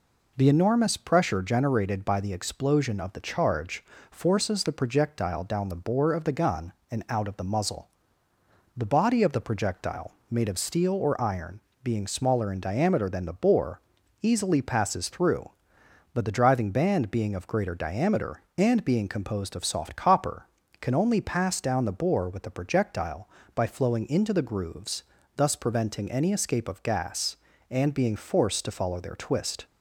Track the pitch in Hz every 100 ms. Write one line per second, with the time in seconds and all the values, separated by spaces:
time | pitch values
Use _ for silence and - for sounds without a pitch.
0 | _ _ _ - 135 147 196 233 214 -
1 | - 170 175 95 92 120 139 123 98 98
2 | 98 101 101 87 - - 135 147 127 101
3 | 98 - - - 143 78 85 - _ -
4 | - - 170 202 - 208 165 147 127 135
5 | 151 - 90 82 90 104 98 87 110 127
6 | 151 165 160 131 165 80 85 - _ 113
7 | - 113 101 95 98 107 101 - - _
8 | _ _ _ _ _ _ _ - 107 143
9 | 220 240 190 123 - 104 101 87 - 87
10 | 85 _ _ 117 107 95 - 170 180 196
11 | 147 131 113 92 90 98 _ _ 123 110
12 | 95 - 127 127 104 95 92 107 180 175
13 | 95 92 87 87 190 156 78 - _ _
14 | _ _ 220 233 190 151 - 120 101 95
15 | - - 175 107 - _ _ _ - -
16 | _ 123 107 101 123 131 104 101 185 196
17 | 107 120 107 95 - 110 92 87 78 98
18 | 190 190 - - _ - 214 240 160 120
19 | 101 107 95 104 98 90 - 85 78 -
20 | 175 185 85 - - _ _ _ - 131
21 | 226 220 - 175 185 - 131 127 113 90
22 | 175 131 90 92 90 - 90 180 208 -
23 | 82 78 - - - - 117 - 127 117
24 | 107 156 214 185 123 101 85 82 98 -
25 | _ _ _ - 143 - 120 113 110 -
26 | 104 127 165 202 - 120 113 95 - 101
27 | 87 - - - _ _ _ 127 147 139
28 | 123 104 - 190 110 - - - 92 90
29 | 87 - - 131 - - - _